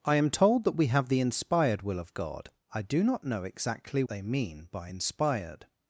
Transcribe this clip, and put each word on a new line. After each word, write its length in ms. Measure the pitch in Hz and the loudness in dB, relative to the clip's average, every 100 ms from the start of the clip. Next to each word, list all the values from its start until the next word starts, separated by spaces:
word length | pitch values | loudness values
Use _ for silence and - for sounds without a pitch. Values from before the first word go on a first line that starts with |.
I 120 | - | 2
am 160 | 147 147 | 4 2
told 320 | - 202 247 | 4 4 6
that 80 | 202 | 2
we 160 | 156 143 | 2 2
have 220 | 139 127 | 2 2
the 100 | 131 | 2
inspired 640 | 127 - - 170 143 101 | 2 -2 0 2 4 2
will 160 | 98 90 | -2 -4
of 140 | 85 | -6
God. 340 | - 82 69 - _ _ | -6 -6 -6 -14 _ _
I 80 | 110 | -8
do 220 | 101 147 | -2 2
not 200 | 220 262 | 2 0
know 200 | 143 110 | -2 -4
exactly 600 | 92 - 120 113 - 139 131 | -4 -6 -6 -6 -4 -2 -2
they 140 | 101 | -4
mean 480 | 98 135 104 76 82 | -4 -2 -4 -8 -10
by 200 | 95 90 | -10 -10
inspired. 800 | 92 - - 151 120 82 76 - _ | -6 -8 -2 0 0 -4 -12 -20 _